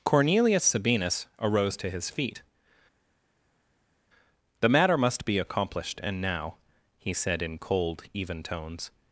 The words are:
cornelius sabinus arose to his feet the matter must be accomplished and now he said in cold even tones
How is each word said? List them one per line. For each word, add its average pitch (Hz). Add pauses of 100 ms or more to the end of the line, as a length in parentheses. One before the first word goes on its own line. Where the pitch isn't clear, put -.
cornelius 185
sabinus 104 (120)
arose 104
to 92
his 90
feet - (2250)
the 117
matter 160
must 123
be 101
accomplished -
and 92
now 85 (420)
he 92
said 87
in 82
cold 85 (100)
even 87
tones 82 (200)